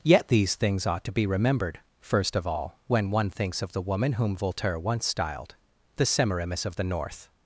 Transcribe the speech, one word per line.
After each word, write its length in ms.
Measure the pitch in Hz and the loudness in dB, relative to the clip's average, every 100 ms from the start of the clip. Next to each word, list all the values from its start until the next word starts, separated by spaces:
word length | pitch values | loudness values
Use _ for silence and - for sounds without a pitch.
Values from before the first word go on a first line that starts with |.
Yet 240 | 151 185 - | 6 4 6
these 280 | 113 98 | 2 2
things 300 | - 107 98 | 0 0 0
ought 180 | 98 87 | -2 -4
to 60 | - | -4
be 140 | 104 | -2
remembered 540 | 101 95 120 135 90 - _ _ | 0 2 2 2 -2 -6 _ _
first 360 | - 110 95 | 0 0 2
of 100 | 101 | -2
all 340 | 85 78 71 - - | -2 -4 -6 -12 0
when 240 | 117 98 | 0 2
one 180 | 104 101 | 0 0
thinks 320 | - 98 - | -2 -4 -4
of 100 | 95 | -4
the 100 | 98 | -4
woman 320 | 92 95 135 | -2 0 0
whom 220 | 110 110 | 0 0
Voltaire 440 | 95 98 - 101 82 | 0 -2 -2 -2 -2
once 260 | 92 117 | -2 -2
styled 500 | - - 80 69 - - _ _ _ | -2 -2 -4 -6 -12 -18 _ _ _
"the 100 | - | -2
Semiramis 600 | 135 - 117 90 87 87 | 0 2 2 0 -2 -4
of 100 | 98 | -4
the 80 | 87 | -4
North." 480 | 92 87 73 - - _ | -2 -2 -6 -12 -20 _